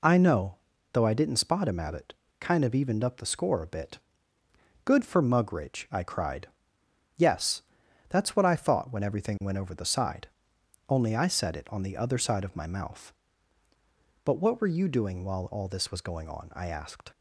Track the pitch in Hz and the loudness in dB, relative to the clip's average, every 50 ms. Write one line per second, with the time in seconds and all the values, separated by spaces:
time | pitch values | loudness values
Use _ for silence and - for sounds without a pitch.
0 | - 160 175 180 180 180 143 101 92 98 92 _ _ _ _ _ _ _ - 123 | 6 6 8 8 8 8 6 4 2 -2 -8 _ _ _ _ _ _ _ 2 4
1 | 113 110 110 120 156 151 - - - - 170 196 202 123 90 85 80 76 - 69 | 4 4 4 2 2 2 2 -2 0 0 0 0 0 -2 -2 -2 -4 -6 -6 -8
2 | - - - _ _ _ _ _ - - 175 170 139 120 113 135 139 127 110 107 | -12 -16 -20 _ _ _ _ _ 0 2 4 4 4 2 2 0 0 0 0 0
3 | 120 127 127 - 107 - - - - 92 92 87 82 82 - 80 82 - - - | 0 -2 -4 -6 -6 -6 -4 -2 0 0 0 -2 -2 -6 -8 -8 -8 -10 -14 -20
4 | _ _ _ _ _ _ _ _ _ _ _ _ _ _ _ _ _ - 269 285 | _ _ _ _ _ _ _ _ _ _ _ _ _ _ _ _ _ 4 4 4
5 | - - - 180 147 120 123 120 110 - 87 78 76 65 - - - _ - 95 | 4 2 2 2 4 4 4 2 2 0 -4 -8 -8 -8 -12 -14 -12 _ -6 -6
6 | 87 - - - 82 73 67 67 - - _ _ _ _ _ _ _ _ _ _ | -6 -4 -4 -4 -4 -4 -4 -8 -12 -16 _ _ _ _ _ _ _ _ _ _
7 | _ _ _ - 170 156 92 92 - - - - _ _ _ _ _ _ _ _ | _ _ _ 4 4 4 4 2 -2 -4 -4 -4 _ _ _ _ _ _ _ _
8 | _ - - 185 196 - - 208 196 180 170 - - - 127 - - 127 123 101 | _ 0 0 0 0 2 2 4 4 4 2 2 2 2 2 2 0 -4 -4 -4
9 | 101 104 104 104 - - 104 98 98 98 95 98 95 92 92 - 90 - - 139 | -2 -2 -2 -4 -4 -4 -4 -4 -2 -2 -2 -4 -4 -6 -8 -6 -4 -2 0 0
10 | 123 76 - - - - _ _ _ _ _ _ _ _ - _ _ - 139 131 | 0 -2 -4 -8 -14 -20 _ _ _ _ _ _ _ _ -20 _ _ 0 2 2
11 | 120 110 110 117 156 180 - - 117 87 78 76 - - - 101 95 98 92 - | 2 2 2 0 0 0 0 0 -2 -2 -4 -6 -10 -8 -6 -6 -6 -6 -4 -6
12 | 113 131 131 117 - - 113 98 92 92 - 85 76 82 90 98 - - - - | -4 -2 -2 -2 0 0 0 -2 -2 -6 -8 -8 -8 -6 -6 -6 -8 -8 -12 -14
13 | - - _ _ _ _ _ _ _ _ _ _ _ _ _ _ _ _ _ _ | -20 -20 _ _ _ _ _ _ _ _ _ _ _ _ _ _ _ _ _ _
14 | _ _ _ _ _ 151 131 143 180 220 240 233 220 196 160 170 196 180 131 123 | _ _ _ _ _ 0 0 2 2 0 2 2 0 0 2 0 0 2 2 0
15 | 107 98 92 90 90 95 95 92 92 - - 104 98 95 98 92 - - - 92 | 0 0 -4 -6 -4 -4 -4 -4 -6 -6 -6 -6 -6 -6 -4 -6 -6 -6 -6 -10
16 | _ - 85 80 80 80 76 78 80 78 - - 90 85 82 76 76 - - - | _ -8 -8 -8 -10 -10 -12 -14 -14 -14 -12 -10 -8 -6 -6 -8 -8 -12 -18 -20
17 | - - _ _ | -20 -20 _ _